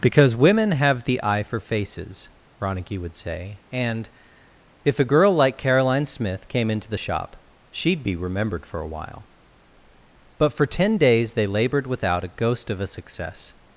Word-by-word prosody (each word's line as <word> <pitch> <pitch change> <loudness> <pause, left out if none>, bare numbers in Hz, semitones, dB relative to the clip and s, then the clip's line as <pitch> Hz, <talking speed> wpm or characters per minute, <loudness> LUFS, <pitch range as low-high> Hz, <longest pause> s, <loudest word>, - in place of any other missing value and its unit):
"Because 130 -1 +6
women 200 - +5
have 140 -6 +2
the 125 0 0
eye 105 0 0
for 115 +2 -5
faces," 105 -1 -6 0.3
Ronicky 95 0 -5
would 85 -2 -10
say, 90 +4 -8
"and, 115 -4 -3 0.7
if 145 0 +1
a 140 - +5
girl 155 +10 +6
like 140 -8 +4
Caroline 130 +1 +3
Smith 95 -9 -4
came 115 -3 -1
into 110 -2 -4
the - - -4
shop, - - -5 0.4
she'd 165 -3 0
be 95 - -1
remembered 95 +5 -4
for 85 - -9
a 75 - -8
while." 80 0 -12 1.1
But 150 -1 +3
for 145 -2 +2
ten 205 +8 +2
days 115 - +4
they 110 -3 +1
labored 125 +7 0
without 95 -8 -1
a 90 - -8
ghost 115 +5 -2
of 100 -3 -4
a 100 - -3
success. - - -8
115 Hz, 170 wpm, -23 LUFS, 100-140 Hz, 1.1 s, Because